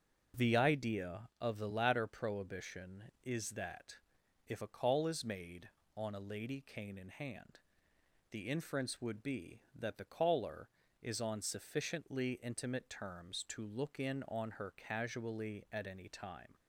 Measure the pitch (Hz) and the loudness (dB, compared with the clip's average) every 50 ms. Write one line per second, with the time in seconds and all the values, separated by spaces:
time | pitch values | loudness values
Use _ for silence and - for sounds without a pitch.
0 | _ _ _ _ _ _ - 120 123 117 113 113 127 151 156 139 120 117 110 98 | _ _ _ _ _ _ 2 4 6 8 8 10 8 8 6 6 4 2 2 2
1 | 90 87 87 101 117 - _ _ - 117 107 104 107 104 104 113 117 123 123 123 | 0 -2 -4 -6 -10 -12 _ _ 0 0 0 2 -2 0 2 6 6 6 6 6
2 | 113 107 - - - 110 104 101 98 90 98 90 - - - 92 92 90 95 98 | 2 0 -2 -2 0 0 0 0 -2 -4 -6 -6 -6 -6 -8 -8 -10 -8 -10 -10
3 | 110 127 _ _ _ 127 123 117 107 - 107 107 95 87 - - - - - - | -12 -14 _ _ _ 0 0 0 0 -2 -2 -2 -4 -4 -4 -8 -12 -14 -16 -18
4 | _ _ _ _ _ _ _ _ _ - 113 - 110 - - - - 120 131 151 | _ _ _ _ _ _ _ _ _ -6 -4 -4 -4 -8 -2 4 6 8 8 8
5 | 160 160 160 151 - 113 104 92 87 85 87 87 - - _ _ _ _ _ 107 | 6 4 0 0 0 -2 -2 -2 -4 -8 -10 -10 -12 -14 _ _ _ _ _ -4
6 | 110 107 101 98 98 101 107 104 110 120 135 135 - - - 120 104 101 98 98 | -2 -2 -2 -4 -4 -4 -4 -2 -2 -2 -4 -6 -8 -8 -8 -6 -6 -6 -8 -8
7 | 92 95 - - 143 135 104 - - - - - _ _ _ _ _ _ _ _ | -10 -12 -8 -6 -6 -6 -6 -10 -14 -16 -20 -20 _ _ _ _ _ _ _ _
8 | _ _ _ _ _ _ - 110 90 113 143 165 160 - - 139 131 117 - - | _ _ _ _ _ _ -8 -4 -2 0 0 0 0 0 0 0 0 0 -2 -2
9 | 123 117 110 104 - 139 135 104 82 90 - - - _ _ - 113 107 - - | -2 -2 -2 -2 -2 -2 -2 -2 -4 -8 -14 -16 -20 _ _ -4 -4 -4 -2 -4
10 | 98 _ - - 165 170 170 131 101 82 76 - 104 _ _ _ _ _ _ _ | -12 _ 2 4 6 6 6 4 2 -2 -4 -8 -12 _ _ _ _ _ _ _
11 | - 120 110 107 120 110 110 104 101 - - 101 - - - 151 - - - 160 | -4 -2 0 0 0 0 0 0 -2 -2 -4 -4 -8 -2 0 0 0 2 -2 -4
12 | - - 135 131 127 127 123 - - 120 117 - - 123 127 127 - _ - - | -4 -2 0 2 2 2 0 0 -2 -4 -4 -2 -2 -2 -2 -2 -4 _ -8 -6
13 | 110 95 90 87 87 90 101 - - - - - 110 104 104 117 143 147 - - | -6 -6 -6 -8 -8 -6 -4 -4 -4 -4 -6 -6 -4 -4 -2 -2 -2 -2 -2 -2
14 | 135 135 135 135 - - - 113 110 113 - - 104 95 _ - - - 110 110 | 0 0 0 -2 -2 -2 -2 0 0 -2 -2 -4 -6 -6 _ -10 -4 -2 0 0
15 | 117 117 - 123 113 117 113 110 110 110 104 101 - _ - 107 98 98 95 95 | 0 0 -2 -2 -2 -2 -2 0 -2 -2 -4 -6 -8 _ -4 -4 -4 -4 -8 -10
16 | 90 - - - - 95 85 65 60 - - _ _ | -12 -12 -10 -8 -8 -8 -8 -10 -12 -16 -20 _ _